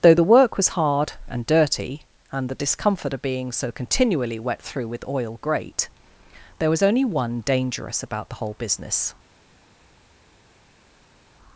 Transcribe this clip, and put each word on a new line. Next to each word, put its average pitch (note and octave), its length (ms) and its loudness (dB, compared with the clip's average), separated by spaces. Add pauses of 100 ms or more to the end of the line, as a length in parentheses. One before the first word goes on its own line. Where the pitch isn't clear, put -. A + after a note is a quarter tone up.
Though E3 140 10
the E3+ 160 4
work B3+ 260 6
was - 120 0
hard D3 440 0 (140)
and A#2+ 180 -6
dirty, D3 600 0 (260)
and C3 180 -4
the C3 60 -4
discomfort - 580 -2
of C3 80 -8
being B2+ 300 -4
so A#2+ 200 -6
continually B2+ 680 0
wet A2+ 240 -6
through B2 240 -6
with A#2 200 -8
oil A#2+ 340 -4
great, - 480 -4 (720)
there D#3 120 2
was D#3+ 100 2
only A3+ 240 4
one B2 360 -2
dangerous B2+ 600 -2
about G#2+ 280 -8
the - 60 -10
whole G#2+ 200 -6
business. - 600 -6 (2500)